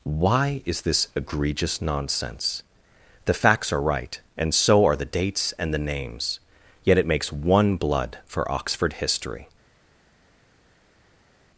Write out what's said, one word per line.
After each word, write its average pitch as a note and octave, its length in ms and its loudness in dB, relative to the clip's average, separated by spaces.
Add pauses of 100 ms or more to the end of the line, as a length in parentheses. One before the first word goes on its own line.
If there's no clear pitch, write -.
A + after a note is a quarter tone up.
Why A2+ 600 2
is E2+ 160 -2
this - 340 0
egregious D2 680 -2
nonsense? - 800 -4 (640)
The - 100 2
facts - 360 2
are C#2+ 100 0
right C#2+ 380 -4 (160)
and D#2+ 180 0
so G#2 320 6
are D2 100 4
the C#2+ 100 -6
dates - 540 -4
and E2 120 -2
the D2+ 60 0
names, C#2+ 640 -6 (440)
yet F#2 140 6
it F2 80 2
makes D2+ 280 0
one F#2 440 4
blood C#2 400 -2 (100)
for - 240 -4
Oxford - 440 -4
history. - 560 -6 (2000)